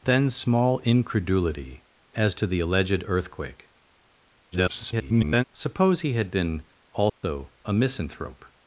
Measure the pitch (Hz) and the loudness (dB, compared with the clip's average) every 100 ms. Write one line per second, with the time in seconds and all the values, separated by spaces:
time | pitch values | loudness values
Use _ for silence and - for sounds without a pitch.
0 | - 127 139 - - 117 127 127 117 120 | 2 2 2 0 2 2 2 2 2 2
1 | 113 107 90 95 85 73 67 65 _ _ | 2 -2 0 0 0 -4 -10 -16 _ _
2 | _ - 107 - 98 90 82 92 95 95 | _ 0 0 0 -2 0 0 0 2 -2
3 | - 90 - - 67 - - _ _ _ | 0 -2 -2 -10 -12 -12 -20 _ _ _
4 | _ _ _ _ _ 87 92 - - 113 | _ _ _ _ _ -2 -2 -2 -4 -4
5 | 73 113 76 117 127 - 127 - 190 180 | 0 2 4 2 0 -4 -8 2 2 2
6 | 147 117 98 95 85 78 - _ _ - | 0 -2 0 0 0 -4 -8 _ _ 0
7 | 104 _ 90 71 67 _ - 104 127 - | 0 _ -6 -6 -10 _ -2 0 0 -2
8 | 76 - - - - _ | -8 -8 -12 -12 -20 _